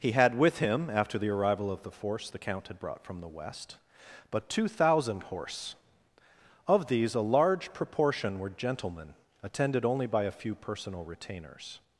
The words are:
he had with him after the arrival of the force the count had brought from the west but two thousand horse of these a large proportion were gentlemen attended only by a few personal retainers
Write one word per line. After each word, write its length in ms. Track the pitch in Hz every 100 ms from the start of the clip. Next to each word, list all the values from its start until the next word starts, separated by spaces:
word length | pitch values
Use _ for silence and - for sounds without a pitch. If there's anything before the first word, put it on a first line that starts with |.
he 120 | 131
had 220 | 127 123
with 220 | 120 165 -
him 320 | 107 120 165
after 300 | 107 104 107
the 100 | 104
arrival 420 | 101 101 101 101
of 120 | 92
the 80 | 98
force 400 | - 104 110 -
the 100 | -
count 320 | - 95 -
had 100 | 92
brought 240 | 85 -
from 200 | - 90
the 60 | 85
west 500 | 80 76 - - - _ - - - _
but 200 | 113 -
two 180 | - 220
thousand 560 | - 160 160 120 98
horse 500 | - 90 73 - - - _ _ _ _ _ _ - _ -
of 200 | 202 147
these 260 | 120 113
a 80 | 117
large 500 | 107 131 175 185 -
proportion 680 | - 170 - 147 135 104 95
were 120 | 98
gentlemen 640 | 95 123 131 95 85 76 - _ _
attended 440 | 101 - 139 131 117
only 200 | 135 123
by 180 | 107
a 140 | 101 -
few 160 | 110
personal 520 | 104 - 104 104 92 82
retainers 760 | 85 - 92 76 - - - _